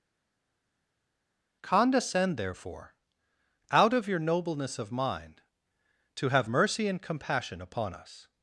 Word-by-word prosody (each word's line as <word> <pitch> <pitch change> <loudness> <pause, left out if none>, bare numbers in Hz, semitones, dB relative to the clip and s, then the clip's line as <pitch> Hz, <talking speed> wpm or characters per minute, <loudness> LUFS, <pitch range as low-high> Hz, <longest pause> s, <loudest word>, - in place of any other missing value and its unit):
Condescend, 230 - +3
therefore, 95 -3 -9 0.8
out 205 +5 +7
of 250 -5 +1
your 185 -4 0
nobleness 160 -5 -2
of 120 -2 -8
mind, 85 -12 -5 0.7
to - - -2
have 130 -4 +2
mercy 190 - +2
and 185 -3 -4
compassion 160 -5 -5
upon - - -6
us." - - -18
165 Hz, 105 wpm, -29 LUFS, 130-195 Hz, 0.8 s, out